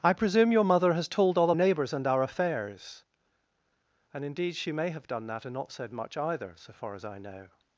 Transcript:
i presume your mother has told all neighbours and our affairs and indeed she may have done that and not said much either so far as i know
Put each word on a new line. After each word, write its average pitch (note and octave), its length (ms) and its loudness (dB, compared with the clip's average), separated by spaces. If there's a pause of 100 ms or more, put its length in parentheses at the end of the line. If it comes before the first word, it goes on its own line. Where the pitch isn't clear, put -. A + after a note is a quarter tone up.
i F3 100 4
presume A3 380 4
your A3 120 6
mother F3+ 300 6
has E3 140 -2
told F#3 300 2
all F3 180 4
neighbours E3 380 2
and C3+ 140 -4
our C3 160 4
affairs C3 800 -4 (1080)
and C#3+ 120 -8
indeed E3+ 320 -6
she - 160 -6
may D#3+ 180 -2
have D#3+ 160 -12
done A2+ 200 -6
that A2+ 180 -8
and B2+ 100 -10
not C3+ 160 -8
said A#2 220 -10
much A#2 240 -8
either C#3+ 400 -4
so - 160 -20
far G#2 220 -10
as G2 100 -12
i G2+ 140 -12
know G2 260 -14 (340)